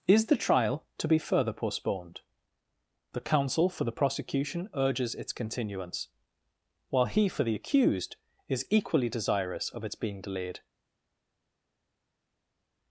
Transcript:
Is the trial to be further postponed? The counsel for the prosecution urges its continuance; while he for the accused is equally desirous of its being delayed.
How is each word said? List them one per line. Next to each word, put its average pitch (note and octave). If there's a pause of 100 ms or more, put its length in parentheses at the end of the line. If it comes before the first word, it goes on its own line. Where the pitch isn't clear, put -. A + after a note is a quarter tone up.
Is A3
the C4+
trial C3+ (120)
to -
be D#3
further B2
postponed? F#2+ (920)
The -
counsel D3+
for -
the A#2
prosecution C#3+
urges C3
its A2
continuance; G2+ (800)
while B2+
he G3+
for -
the A2+
accused B2+ (320)
is B2+
equally D#3+
desirous G2+
of A2+
its G#2
being G2+
delayed. F#2 (2250)